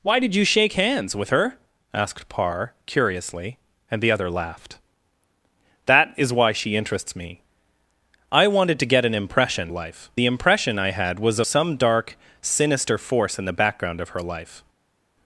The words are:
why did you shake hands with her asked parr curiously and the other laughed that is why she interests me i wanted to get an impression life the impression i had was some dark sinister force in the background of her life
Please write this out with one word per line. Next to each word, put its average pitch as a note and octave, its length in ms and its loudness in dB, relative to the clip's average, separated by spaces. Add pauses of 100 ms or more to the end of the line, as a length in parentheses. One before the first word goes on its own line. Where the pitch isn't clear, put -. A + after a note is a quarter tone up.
why G#3+ 140 0
did B3+ 160 0
you G3 120 2
shake G#3+ 280 2
hands F#3+ 420 -2
with G2+ 140 -4
her F#3 300 0 (340)
asked - 340 -4
parr F#2 460 -4 (140)
curiously F#2+ 720 -4 (320)
and A2 100 -4
the A2+ 80 4
other G2+ 220 0
laughed E2+ 480 -8 (1040)
that C3 320 4
is C3 160 0
why A#2+ 200 4
she G#2 220 -4
interests G#2+ 400 -4
me F2 260 -14 (920)
i E3+ 160 6
wanted F#3 320 2
to C#3 80 0
get B2+ 180 4
an A2+ 80 2
impression G2+ 580 0
life E2+ 480 -10
the A#2+ 100 2
impression B2 520 0
i F#2+ 120 0
had F#2 280 -2
was A2 260 2
some D3+ 320 0
dark A2+ 400 0 (240)
sinister C3+ 560 0
force A#2 400 -2
in F#2+ 80 -6
the F#2 80 -4
background F2+ 460 -2
of F2+ 100 -8
her F2+ 120 -8
life E2+ 420 -12 (600)